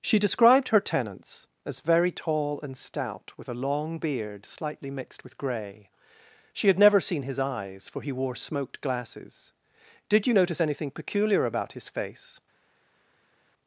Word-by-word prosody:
She 215 Hz, -, +3 dB
described 235 Hz, +6 st, +6 dB
her 215 Hz, -, +7 dB
tenants 115 Hz, -, -5 dB, 0.2 s
as -, -, -7 dB
very 170 Hz, +2 st, +3 dB
tall 150 Hz, -3 st, -2 dB
and 135 Hz, -2 st, -8 dB
stout -, -, -7 dB
with -, -, -14 dB
a -, -, -4 dB
long 145 Hz, +6 st, -3 dB
beard 110 Hz, -10 st, -4 dB
slightly 150 Hz, -3 st, -7 dB
mixed 135 Hz, -2 st, -9 dB
with 125 Hz, +1 st, -17 dB
grey. 105 Hz, -6 st, -6 dB, 0.6 s
She 200 Hz, -, +1 dB
had 190 Hz, -1 st, +5 dB
never 205 Hz, -1 st, +8 dB
seen 160 Hz, -6 st, -1 dB
his 135 Hz, +1 st, -6 dB
eyes, 100 Hz, -8 st, -4 dB
for -, -, -7 dB
he 140 Hz, -, -5 dB
wore 130 Hz, -1 st, -3 dB
smoked 140 Hz, -1 st, -5 dB
glasses. 125 Hz, -4 st, -6 dB, 0.6 s
"Did 215 Hz, +1 st, +4 dB
you 245 Hz, -, +4 dB
notice 180 Hz, -4 st, +3 dB
anything 150 Hz, -2 st, -1 dB
peculiar 205 Hz, +6 st, +1 dB
about -, -, -3 dB
his -, -, -9 dB
face?" -, -, -8 dB
145 Hz, 160 wpm, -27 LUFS, 130-190 Hz, 0.6 s, never